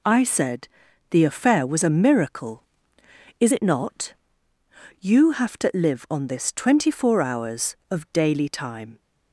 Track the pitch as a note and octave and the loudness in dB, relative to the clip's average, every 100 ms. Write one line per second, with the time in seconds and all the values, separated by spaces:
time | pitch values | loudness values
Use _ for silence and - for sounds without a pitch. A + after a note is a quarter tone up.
0 | G#3 A#3 B3 - C3 B2 - _ _ _ | 2 2 2 -2 -4 -6 -12 _ _ _
1 | _ E3+ D#3 - B3+ F#3+ C3 D#3 E3+ D#3 | _ 2 2 2 2 2 0 -2 0 2
2 | A#3+ C#4 C#3+ - A#2+ A2 _ _ _ _ | 4 2 0 -6 -12 -14 _ _ _ _
3 | _ - - _ A#3 - G3 C3+ C#3+ - | _ -20 -20 _ 0 2 0 -2 -4 -10
4 | - _ _ _ _ _ _ _ - _ | -16 _ _ _ _ _ _ _ -20 _
5 | F#3+ A#3+ D#4+ C#4+ A#3+ - - F#3 E3 B2+ | 2 4 4 2 -4 -2 -2 0 0 -2
6 | - D3 C#3 B2+ - - A#3+ D4 D#4 - | -6 -6 -4 -6 -6 -2 2 2 2 0
7 | B3 A3 C3 A#2+ A#2 A2+ - - _ F3 | 0 2 0 -4 -6 -6 -8 -8 _ -10
8 | - E3 D#3 D3 C#3+ - C3 A2+ A2 A2+ | -4 0 0 0 -4 -6 -10 -12 -16 -20
9 | _ _ _ | _ _ _